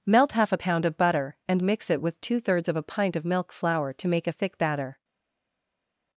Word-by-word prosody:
Melt 235 +7 +6
half 220 -1 +2
a 190 - +3
pound 175 -2 0
of 165 -1 0
butter, 150 -6 +1
and 185 0 +2
mix 205 +4 0
it 140 - +2
with 165 0 -4
two 240 0 0
thirds 185 -6 0
of 165 - 0
a 160 - -2
pint 195 +1 -2
of 165 - -4
milk 180 +1 -1
flour 160 -5 -1
to 180 +7 -4
make 170 0 0
a - - -1
thick 190 +4 -4
batter. 140 -4 -2
175 Hz, 225 wpm, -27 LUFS, 160-190 Hz, -, Melt